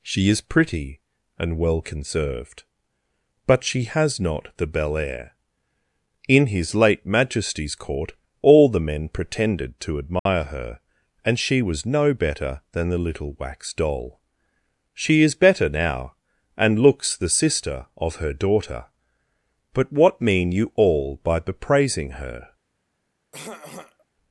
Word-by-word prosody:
She 95 0 0
is 105 +1 +3
pretty, 85 - -1 0.4
and 85 -1 -4
well 80 -1 0
conserved; 70 -4 -7 0.8
but 130 -1 +4
she 130 -1 -1
has 150 +3 -1
not 80 -6 -4
the 85 - -3
bel 75 0 -3
air. 65 -5 -7 0.9
In 135 +2 +6
his 90 -7 -4
late 110 -2 +4
Majesty's 105 - -1
Court - - -8 0.3
all 145 0 +9
the 100 - -1
men 75 -1 -5
pretended 105 - -4
to 75 -3 -5
admire 90 +3 -2
her, 65 -4 -11 0.4
and 115 +2 +1
she 130 +2 +1
was 85 -9 -4
no 145 -1 +2
better 75 - -4
than 85 +1 -3
the 90 - -1
little 80 -4 -6
wax - - -10
doll. - - -5 0.7
She 155 0 +3
is 155 -3 +5
better 185 - +5
now, 70 -4 -4 0.4
and 110 -1 +3
looks 135 +1 +4
the 90 - -4
sister 90 - +1
of 80 +1 -5
her - - -5
daughter; 85 - -2 0.9
but 130 +1 -1
what 150 +2 +4
mean 95 -6 +2
you 105 +6 -1
all 70 -1 +2
by 85 0 0
bepraising 95 - -1
her? - - -13
90 Hz, 135 wpm, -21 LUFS, 75-125 Hz, 0.9 s, all